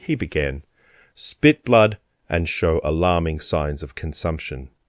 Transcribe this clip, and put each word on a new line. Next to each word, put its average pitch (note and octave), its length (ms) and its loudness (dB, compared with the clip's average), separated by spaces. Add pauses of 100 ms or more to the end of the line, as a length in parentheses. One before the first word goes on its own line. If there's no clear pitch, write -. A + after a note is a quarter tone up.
He D#3+ 120 -2
began D2 480 -2 (500)
spit - 500 2
blood A2 340 4 (300)
and E2+ 220 -2
show E2 320 0
alarming E2 580 0
signs D2 420 -4
of D2 120 -14
consumption. D2 760 -8 (180)